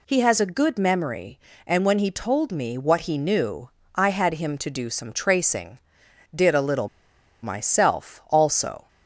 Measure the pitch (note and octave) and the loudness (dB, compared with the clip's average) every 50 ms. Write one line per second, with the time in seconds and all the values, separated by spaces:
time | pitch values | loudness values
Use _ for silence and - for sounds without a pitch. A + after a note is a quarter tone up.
0 | _ - C4+ C4 A#3 A#3 A3+ G3+ G#3 F#3 F3 - C#4+ D#4+ - G#3 F#3+ F#3 F#3 F3+ | _ 0 0 2 4 4 4 2 0 -2 0 0 0 0 0 0 0 2 2 0
1 | E3 C3+ A2+ - F2 G#2+ B2+ _ _ - - - _ - E3+ F3+ F#3+ G3 G3+ G#3 | 0 -4 -6 -8 -10 -14 -18 _ _ -20 -20 -20 _ -2 0 2 2 2 2 2
2 | G3+ G3 F#3+ - - A3+ C4 D4 D#4+ C4+ F#3+ D3+ B2 A2+ A#2+ B2+ C3 D3+ E3 E3+ | 0 -2 -4 -4 -2 0 0 0 0 -2 -4 -4 -4 -4 -6 -2 2 2 2 2
3 | - - D#3 C#3+ C#3+ F3 G#3+ F#3+ B2+ G#2 F2+ D2 B2 - _ _ _ _ - - | 2 -4 -4 -2 0 0 0 0 0 -2 -4 -8 -12 -16 _ _ _ _ -2 0
4 | F#3+ G3+ F#3+ G3 F#3+ F3 D#3+ D3+ E3 D3+ D3 C3+ - D#3 C3+ C3+ A#2+ A#2 - - | 0 0 0 0 0 0 0 -2 -4 -6 -6 -6 -8 -8 -6 -6 -8 -6 -8 -8
5 | - A2+ - - - G3 F#3+ F3+ E3 - - G2+ E2+ E2+ A2 - _ _ _ _ | -10 -8 -10 -4 0 2 2 2 2 -2 -4 -4 -8 -12 -18 -20 _ _ _ _
6 | _ _ _ _ - _ - D#3 F#3 F3 D3 C#3+ C#3 C#3+ C#3+ B2+ G#2+ G#2 _ _ | _ _ _ _ -20 _ 0 2 4 4 4 4 2 2 -2 -2 -2 -6 _ _
7 | _ _ _ _ _ _ _ _ - A2 G2 G#2 - - - - G3 D3+ F2+ D2+ | _ _ _ _ _ _ _ _ -8 -8 -8 -6 -4 -2 2 4 4 4 2 0
8 | - - - - _ _ - D#3 D#3 D3 - - - - - - _ _ _ _ | -8 -14 -20 -20 _ _ 4 4 4 4 2 -2 -4 -6 -8 -12 _ _ _ _
9 | _ | _